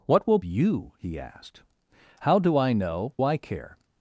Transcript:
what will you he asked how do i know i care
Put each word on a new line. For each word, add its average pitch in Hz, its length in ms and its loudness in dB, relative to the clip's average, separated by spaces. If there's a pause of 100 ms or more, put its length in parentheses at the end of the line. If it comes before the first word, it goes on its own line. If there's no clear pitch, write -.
what 175 180 4
will 214 180 4
you 113 540 -2
he 80 220 -8
asked - 420 -18 (600)
how 180 180 2
do 170 160 2
i 131 160 2
know 95 500 -2
i 143 140 0
care - 420 -12 (240)